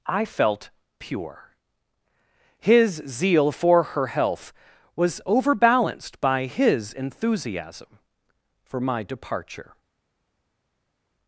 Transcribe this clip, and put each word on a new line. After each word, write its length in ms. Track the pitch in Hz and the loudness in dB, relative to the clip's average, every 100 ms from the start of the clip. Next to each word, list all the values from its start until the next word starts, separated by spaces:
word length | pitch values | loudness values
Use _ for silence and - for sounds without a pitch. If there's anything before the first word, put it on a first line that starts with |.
I 200 | - 180 | -6 -6
felt 440 | 220 - 113 104 - _ _ _ | -6 0 0 0 -10 _ _ _
pure 520 | - 110 80 73 - _ _ _ _ _ _ _ _ _ _ _ | -8 -8 -8 -14 -20 _ _ _ _ _ _ _ _ _ _ _
his 400 | - 233 226 156 143 | 4 6 6 -2 -12
zeal 440 | 120 190 165 147 | -2 2 4 2
for 340 | - 170 175 | 2 4 4
her 240 | 151 151 131 | 4 -4 -4
health 440 | 151 110 87 - _ - _ _ | 0 -2 -2 -12 _ -20 _ _
was 260 | - 175 - | -2 -2 -2
overbalanced 960 | - 240 277 240 233 254 175 - - - | 0 0 2 4 4 4 0 -4 -16 -4
by 260 | 135 131 | -2 0
his 460 | 131 - 262 131 107 | -2 0 2 2 -4
enthusiasm 1040 | - 131 - 233 214 127 90 80 - - _ _ _ _ _ _ _ | -8 -8 -4 -2 -2 -4 -8 -8 -14 -20 _ _ _ _ _ _ _
for 160 | _ 131 | _ -4
my 200 | 131 120 | -2 -2
departure. 760 | 98 127 - 98 - - - _ _ _ _ _ _ _ _ _ _ _ _ _ _ _ | -6 -12 -8 -8 -8 -18 -18 _ _ _ _ _ _ _ _ _ _ _ _ _ _ _